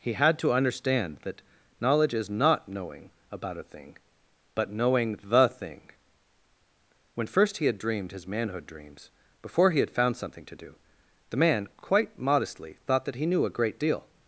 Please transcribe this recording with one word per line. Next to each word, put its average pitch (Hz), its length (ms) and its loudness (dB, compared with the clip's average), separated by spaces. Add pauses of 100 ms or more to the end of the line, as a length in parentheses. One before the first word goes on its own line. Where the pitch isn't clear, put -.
He 120 120 -4
had 151 260 2
to 151 120 0
understand 123 720 0
that - 180 -8 (380)
Knowledge 143 340 2
is 107 160 -2
not 131 380 2
knowing 90 440 -10 (200)
about 95 260 -8
a 82 60 -10
thing 73 340 -18 (580)
but 104 160 -2
knowing 117 520 0
the 117 240 6
thing. - 440 -10 (1200)
When 113 120 -4
first 196 320 2
he 151 80 2
had 110 120 2
dreamed 104 320 -4
his 90 160 -12
manhood 95 400 -4
dreams, 76 440 -16 (320)
before 180 280 4
he 160 80 2
had 110 120 2
found 123 260 2
something - 300 -10
to - 80 -16
do, 78 200 -16 (560)
the 113 60 -4
man, 127 400 2
quite 214 420 0
modestly, 123 680 -2
thought 131 180 2
that 131 100 -4
he 143 120 -2
knew 170 180 2
a 101 60 0
great 113 280 -2
deal. 147 280 -2 (200)